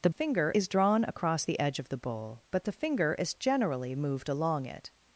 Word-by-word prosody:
The 180 Hz, -, +6 dB
finger 175 Hz, -, +1 dB
is 210 Hz, -3 st, +3 dB
drawn 200 Hz, +4 st, +4 dB
across 165 Hz, -7 st, -1 dB
the -, -, -2 dB
edge 145 Hz, -1 st, +1 dB
of 140 Hz, -, -8 dB
the 135 Hz, -, -4 dB
bowl, 115 Hz, -2 st, -8 dB
but 185 Hz, -1 st, -1 dB
the 210 Hz, -, -2 dB
finger 255 Hz, -, 0 dB
is 180 Hz, -, -1 dB
generally 190 Hz, -, 0 dB
moved 140 Hz, 0 st, -3 dB
along 150 Hz, 0 st, 0 dB
it. 125 Hz, -, -11 dB
160 Hz, 210 wpm, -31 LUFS, 135-200 Hz, -, The